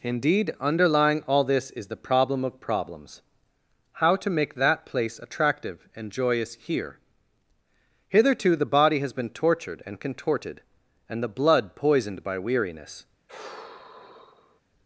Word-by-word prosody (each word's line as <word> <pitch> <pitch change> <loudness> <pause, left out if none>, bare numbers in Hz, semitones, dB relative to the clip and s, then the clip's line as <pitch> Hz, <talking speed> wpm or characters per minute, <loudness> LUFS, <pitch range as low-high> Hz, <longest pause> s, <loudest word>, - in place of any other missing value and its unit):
Indeed, 145 - 0
underlying 150 0 +3
all 140 +1 +4
this 135 -1 -1
is 100 - -11
the - - -9
problem 130 0 +1
of 130 0 -5
problems: 85 - -6 0.7
how 165 +3 +4
to 195 +1 -4
make 150 -4 -1
that 135 +4 +2
place 115 0 -4
attractive 150 - -3
and 110 -2 -10
joyous 120 -1 -1
here 115 - -6 1.1
hitherto 215 -4 +4
the 150 -2 -1
body 145 0 +4
has 140 -2 -4
been 120 -1 -6
tortured 165 +5 -1
and - - -12
contorted, - - -5 0.5
and 115 +1 -6
the 120 - -3
blood 140 +9 +2
poisoned 130 -10 0
by 95 -1 -5
weariness! 120 +7 -4
135 Hz, 130 wpm, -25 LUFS, 120-155 Hz, 1.1 s, all